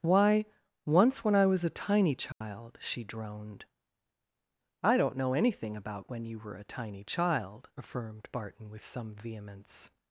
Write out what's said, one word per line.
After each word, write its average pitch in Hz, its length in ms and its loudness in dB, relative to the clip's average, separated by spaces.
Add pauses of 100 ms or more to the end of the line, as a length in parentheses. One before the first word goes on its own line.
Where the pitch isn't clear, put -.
"Why 202 440 6 (380)
once 190 400 6
when 208 120 4
I 196 100 8
was 185 180 2
a 170 60 0
tiny 196 460 2
child" 110 680 -10
she - 220 -6
droned. 107 640 -8 (1120)
"I 220 160 4
don't 147 180 2
know 131 200 0
anything 139 420 0
about 101 320 -8
when 117 160 -6
you 113 140 -8
were 107 160 -10
a 98 80 -12
tiny 104 400 -8
child," 127 720 -2
affirmed 110 540 -8
Barton 107 400 -8
with 107 120 -12
some 110 300 -8
vehemence. 104 760 -12 (180)